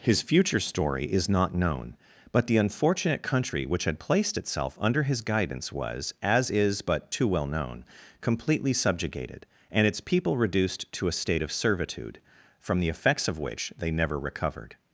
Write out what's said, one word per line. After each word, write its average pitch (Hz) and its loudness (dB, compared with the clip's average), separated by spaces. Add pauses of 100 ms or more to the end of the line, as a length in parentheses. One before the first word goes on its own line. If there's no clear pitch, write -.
His 107 2
future 170 4
story 73 -2
is 98 0
not 92 4
known, 71 -2 (360)
but 117 2
the 117 4
unfortunate 147 2
country 101 -2
which 85 0
had 78 -2
placed - 0
itself - -4
under 123 2
his 131 0
guidance 101 -2
was, 64 -6
as 120 2
is 104 2
but - -2
too 127 0
well 80 2
known, 65 -4 (380)
completely 127 0
subjugated, 82 -2 (240)
and 107 4
its 104 2
people 175 0
reduced 95 0
to 90 0
a - -4
state 80 0
of 76 -4
servitude, 85 -2 (420)
from 92 0
the 85 2
effects - 0
of 80 -4
which 62 -6
they 82 -2
never 80 0
recovered. 71 -6 (160)